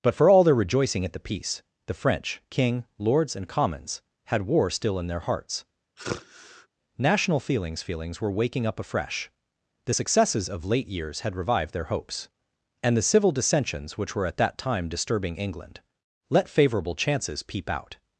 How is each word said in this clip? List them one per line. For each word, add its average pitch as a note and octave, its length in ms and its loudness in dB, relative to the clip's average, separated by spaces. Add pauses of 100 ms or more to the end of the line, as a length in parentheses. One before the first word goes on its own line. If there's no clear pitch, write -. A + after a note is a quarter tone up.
But A#2+ 140 2
for D#3 140 8
all F#3+ 140 10
their D#3+ 120 8
rejoicing A2+ 500 2
at F2 80 -6
the D#2 60 -10
peace, - 420 -6 (240)
the - 80 -4
French, - 560 -2
king, B2 360 0 (120)
lords, B2+ 380 2
and F#2+ 120 -8
commons, E2 540 -2 (240)
had G#2+ 180 0
war A2 260 2
still G2 280 -2
in F2 80 -4
their F2 140 -2
hearts; - 440 -4 (1400)
national E3 400 2
feelings F2 420 -2
feelings E2 400 -6
were G#2+ 100 -2
waking A2+ 360 -2
up G#2+ 120 -4
afresh; - 520 -6 (540)
the A#2+ 100 0
successes A#2+ 560 0
of F2 160 -8
late A#2 240 0
years D#2+ 320 -6
had F#2+ 160 -6
revived F2+ 360 -2
their F2 220 -4
hopes; - 340 -8 (540)
and A#2+ 140 2
the G#2+ 100 2
civil G3+ 240 4
dissensions B2 680 -2
which G2+ 200 -4
were F#2+ 100 0
at E2 100 -6
that - 220 0
time F#2+ 300 -2
disturbing F2 480 -2
England F#2+ 440 -8 (480)
let E3 200 2
favorable G#2+ 480 2
chances C3 480 -4
peep - 260 -8
out. - 280 -8 (200)